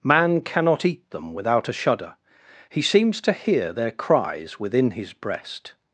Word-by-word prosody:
Man 165 +4 +5
cannot 165 -2 +1
eat 180 -1 -2
them 80 - -11
without 115 +6 0
a - - -3
shudder; - - -2 0.5
He 150 - -2
seems 215 +7 +4
to 215 - +3
hear 205 +1 0
their 115 -1 -3
cries 80 -5 -1
within 125 +4 +1
his - - -10
breast. - - -9
150 Hz, 160 wpm, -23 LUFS, 115-180 Hz, 0.5 s, Man